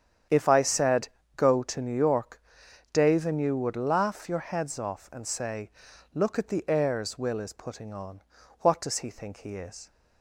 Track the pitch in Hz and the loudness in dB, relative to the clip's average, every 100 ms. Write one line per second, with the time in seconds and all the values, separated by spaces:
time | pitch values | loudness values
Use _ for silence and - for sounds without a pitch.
0 | _ _ _ 151 143 135 135 - 135 127 | _ _ _ 2 6 6 4 0 2 2
1 | - _ _ - 139 127 127 - 123 120 | 0 _ _ 2 4 4 0 -6 -4 0
2 | 151 127 - - _ - - - _ 156 | 2 2 -2 -20 _ -20 -20 -20 _ 4
3 | 151 160 165 151 143 135 123 113 131 170 | 4 4 0 0 0 0 -2 -2 0 2
4 | 208 202 - 170 - 175 147 - 107 95 | 0 -4 -6 -6 -4 -6 -4 -4 -6 -6
5 | - 127 113 - 117 110 104 _ - - | -12 -12 -8 -6 -4 -6 -10 _ -20 -20
6 | _ 151 214 - - 202 - 156 143 117 | _ -2 -2 -2 -4 -4 0 2 2 0
7 | 104 - 123 110 104 - - - 110 104 | -4 -4 -4 -2 -6 -10 -14 -12 -12 -10
8 | 95 95 _ - - _ 170 160 147 - | -12 -14 _ -20 -20 _ 2 2 -4 -6
9 | 120 - 107 - 104 98 90 - - _ | -8 -10 -12 -12 -12 -10 -10 -14 -20 _
10 | _ _ | _ _